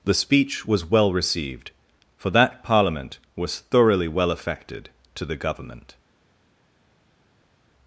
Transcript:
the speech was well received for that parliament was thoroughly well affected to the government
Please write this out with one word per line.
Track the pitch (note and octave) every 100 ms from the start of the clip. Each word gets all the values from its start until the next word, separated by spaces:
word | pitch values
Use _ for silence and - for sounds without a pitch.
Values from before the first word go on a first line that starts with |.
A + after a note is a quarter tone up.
the | -
speech | F#2+ - C#3+ C#3 - -
was | G#2 E2
well | G#2+ G#2
received | F2+ D#2+ F2+ C#2 B1+ - _ _ _ _ _
for | G2
that | A2 B2 -
parliament | - A2 F#2+ D2+ B1+ - _ -
was | F2 -
thoroughly | _ B2+ A2+ F#2+ E2+
well | D#2+ F2
affected | E2 - D#2 - G#1+ - _ _ -
to | D2+
the | D2+
government | D#2+ D2+ B1 A#1+ - _ _ _ _ _ _ _ _ _ _ _ _ _ _ _ _ _ _ _